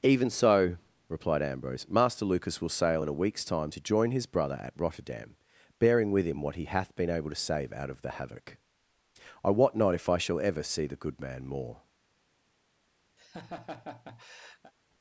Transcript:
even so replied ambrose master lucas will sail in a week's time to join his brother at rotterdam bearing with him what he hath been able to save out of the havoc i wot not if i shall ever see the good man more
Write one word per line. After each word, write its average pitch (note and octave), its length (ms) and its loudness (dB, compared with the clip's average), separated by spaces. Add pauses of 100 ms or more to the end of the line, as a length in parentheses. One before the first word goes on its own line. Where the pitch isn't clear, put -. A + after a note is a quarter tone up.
even C3 260 6
so G2 480 6 (320)
replied D#2 340 0
ambrose C2 440 -6
master A#2 380 2
lucas F2+ 340 0
will E2+ 100 -4
sail E2 340 2
in D2+ 60 -2
a D2 60 -4
week's F#2 300 -2
time D#2 260 -2
to D#2 100 -10
join A2 320 2
his B2+ 160 -4
brother C#2 340 -2
at C2 160 -10
rotterdam B1+ 600 -6 (420)
bearing A2+ 320 4
with G2 160 4
him C#2+ 140 -2
what C#2+ 140 -4
he E2+ 100 -6
hath F#2+ 320 -2
been F2 140 -2
able D#2+ 200 -2
to D#2 60 -8
save D2+ 360 -4
out C#2 160 -8
of C2 140 -12
the B1+ 100 -8
havoc - 460 -14 (880)
i F#2+ 60 4
wot A2+ 240 6
not G2 200 4
if F2 160 -2
i F2 80 4
shall E2+ 220 -2
ever E2 220 -2
see - 240 -2
the C#2+ 100 -8
good C#2+ 240 -8
man C2 260 -10
more C2 360 -8 (3250)